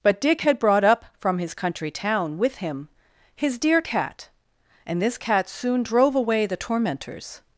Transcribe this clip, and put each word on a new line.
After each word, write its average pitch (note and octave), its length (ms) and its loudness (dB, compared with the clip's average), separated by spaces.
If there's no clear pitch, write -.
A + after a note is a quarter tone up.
But G3+ 160 4
Dick D#4+ 220 2
had C#4+ 200 2
brought G3+ 260 4
up A3+ 200 4
from F3+ 200 0
his E3+ 160 -6
country E3 360 -4
town F3 480 -4
with B3+ 180 0
him D#3 320 -8
his C4 240 -2
dear D#4+ 220 4
cat, F#3 500 -4
and F3 160 -2
this A#3+ 160 -2
cat G3+ 300 0
soon B3 340 -2
drove B3 320 2
away A3 320 0
the F#3 100 -4
tormentors. - 840 -6